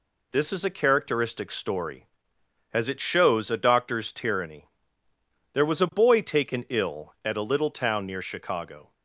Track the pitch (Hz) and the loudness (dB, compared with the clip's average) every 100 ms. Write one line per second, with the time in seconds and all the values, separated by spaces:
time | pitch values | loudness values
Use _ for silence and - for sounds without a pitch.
0 | _ _ _ 131 151 185 190 - 139 139 | _ _ _ -2 0 -2 -4 0 2 2
1 | - 117 117 - 98 - - 95 82 65 | 2 -2 -2 -4 -8 -6 -4 -4 -4 -10
2 | _ _ _ _ _ _ _ 117 113 131 | _ _ _ _ _ _ _ -4 -2 -4
3 | - 175 170 113 104 113 120 123 - 117 | -2 4 4 4 0 0 4 4 2 -8
4 | 104 - 117 98 82 76 _ _ _ _ | -6 -6 -4 -4 -6 -12 _ _ _ _
5 | _ _ _ _ _ 139 151 156 180 - | _ _ _ _ _ 0 0 2 0 4
6 | 233 226 - 151 131 123 - 117 92 73 | 4 4 2 -2 -2 -6 -2 -2 -2 -4
7 | 76 _ 107 107 107 143 151 - 120 107 | -14 _ -4 -4 -2 -2 -2 -2 -2 -2
8 | 95 95 - 92 - 90 82 76 - _ | -4 -8 -8 -10 -6 -6 -6 -16 -20 _